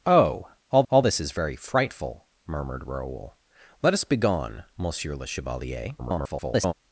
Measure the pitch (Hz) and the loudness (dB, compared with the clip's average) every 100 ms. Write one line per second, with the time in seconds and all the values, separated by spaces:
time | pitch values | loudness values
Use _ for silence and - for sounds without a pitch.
0 | - 175 87 90 - _ _ 131 131 131 | 8 6 6 0 -10 _ _ 4 6 6
1 | 127 - 73 - 78 64 - 131 135 - | 4 0 -4 -2 -4 -4 -2 0 0 -4
2 | 67 55 _ _ - 76 69 64 62 65 | -10 -10 _ _ -8 -6 -4 -8 -6 -6
3 | 65 64 - _ _ _ - _ 156 196 | -6 -10 -12 _ _ _ -20 _ 0 2
4 | - 127 107 87 58 53 - - 90 - | 0 2 2 2 -2 -10 -16 -6 -4 -4
5 | 76 69 64 - 65 62 64 64 57 - | -6 -8 -8 -8 -6 -8 -6 -6 -8 -8
6 | 62 85 69 69 69 107 95 - _ | -4 -4 -4 -6 -2 0 0 -4 _